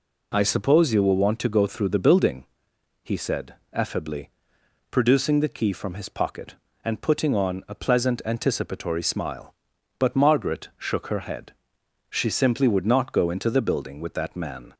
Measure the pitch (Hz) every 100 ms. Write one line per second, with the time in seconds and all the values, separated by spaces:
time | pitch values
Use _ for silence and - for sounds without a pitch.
0 | _ _ _ 104 101 - 135 156 156 107
1 | 98 95 101 107 117 107 101 - 98 95
2 | 117 180 113 65 - _ _ _ _ _
3 | - 95 - 76 64 - _ 117 113 95
4 | 78 73 73 _ _ _ _ _ _ 131
5 | 117 135 - 147 147 - 107 95 98 92
6 | 104 - 87 - 95 - _ _ 113 110
7 | - 151 151 110 95 92 - 101 - 123
8 | 127 120 110 117 139 - 92 95 87 82
9 | 85 104 82 64 - _ _ _ _ _
10 | 127 135 143 151 95 80 - _ - 95
11 | - 104 90 65 - _ _ _ _ _
12 | _ - 113 - 131 117 131 98 95 127
13 | 127 101 87 90 117 127 104 78 69 71
14 | 82 - 80 - 78 65 60